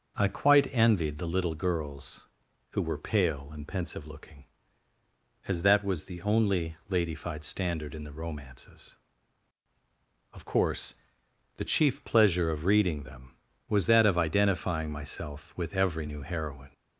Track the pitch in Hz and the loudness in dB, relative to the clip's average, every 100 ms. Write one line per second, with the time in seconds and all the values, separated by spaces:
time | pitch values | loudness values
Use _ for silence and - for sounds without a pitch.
0 | _ - 98 - 143 143 - 123 117 101 | _ -2 -2 2 6 6 4 4 4 6
1 | 78 76 85 92 87 80 92 85 73 71 | 0 -2 0 0 0 0 0 0 -2 -8
2 | - - _ _ _ _ _ 104 82 73 | -12 -18 _ _ _ _ _ -2 -2 -4
3 | - 104 87 73 69 76 73 95 85 - | 0 2 2 0 -8 -10 -4 -4 -4 -6
4 | 76 73 - 71 - _ _ _ _ _ | -10 -12 -14 -18 -20 _ _ _ _ _
5 | _ _ _ _ - 87 95 101 101 87 | _ _ _ _ -4 2 4 4 2 -2
6 | - 87 101 110 104 95 80 80 - 92 | -4 -4 0 2 2 0 -2 -8 -2 0
7 | 85 78 85 78 - - 90 82 76 78 | 0 -4 -6 -4 -6 -2 -2 -2 -4 -8
8 | 73 73 82 76 67 67 - 82 - - | -8 -6 -6 -6 -10 -16 -18 -18 -18 -18
9 | _ _ _ _ _ _ _ _ _ _ | _ _ _ _ _ _ _ _ _ _
10 | _ _ _ 92 - 120 87 73 - - | _ _ _ -18 0 2 2 0 -8 -12
11 | _ _ _ _ _ - 101 - 151 - | _ _ _ _ _ -8 -4 2 0 0
12 | - 113 107 85 82 76 85 104 92 76 | 0 4 4 4 0 0 2 4 2 -2
13 | 69 67 65 _ _ _ _ 104 95 113 | -8 -12 -16 _ _ _ _ 0 4 6
14 | 107 87 82 98 101 92 95 80 78 76 | 6 4 2 2 2 0 -2 -2 -2 -6
15 | 76 - 80 73 - - 82 95 95 80 | -8 -8 -8 -8 -10 -6 -4 0 0 -2
16 | 76 73 76 87 78 67 65 _ _ | -6 -8 -6 -4 -4 -8 -16 _ _